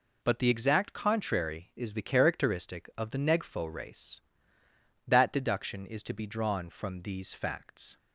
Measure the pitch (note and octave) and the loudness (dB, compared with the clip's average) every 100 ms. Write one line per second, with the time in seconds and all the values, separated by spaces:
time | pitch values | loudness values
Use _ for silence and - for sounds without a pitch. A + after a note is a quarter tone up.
0 | _ _ - A#2 B2 A#2 B2 D#3 G#3 - | _ _ 0 4 2 4 4 2 2 -2
1 | G#3 A3 - G2 D#2+ D#2+ F2 - A2+ G#2+ | 0 0 0 0 0 -6 -12 -6 -4 -4
2 | - B2+ D3+ - C3 F2+ - F2 - - | 2 6 6 4 0 0 -4 -8 -10 -8
3 | A2 C3+ C#3+ E3 - - E2 D#2+ A1+ - | -4 -2 2 2 0 -6 -4 -6 -10 -12
4 | - - _ _ _ _ _ _ _ _ | -14 -14 _ _ _ _ _ _ _ _
5 | - B2 B2+ C#3 B2+ G2+ - G2 G2 G#2+ | 4 6 6 2 0 -2 -4 -8 -8 -8
6 | - G#2+ G#2+ A2 A2 G2 F2 - G2+ F#2 | -6 -6 -4 -2 -2 -2 -4 -6 -6 -4
7 | F#2+ F#2+ F#2 - F#2 - - - - - | -6 -6 -6 -4 -4 -6 -14 -16 -16 -16
8 | _ | _